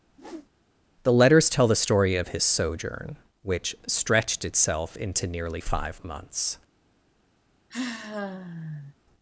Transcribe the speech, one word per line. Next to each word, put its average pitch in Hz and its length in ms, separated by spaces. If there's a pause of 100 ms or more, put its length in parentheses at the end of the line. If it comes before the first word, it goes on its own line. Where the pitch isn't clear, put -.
(1040)
The 127 80
letters 135 360
tell 123 200
the 107 80
story 98 400
of 90 140
his - 140
sojourn, - 720 (260)
which 92 320 (140)
stretched - 560
itself - 540
into 98 300
nearly 85 340
five 78 460
months. - 540 (2750)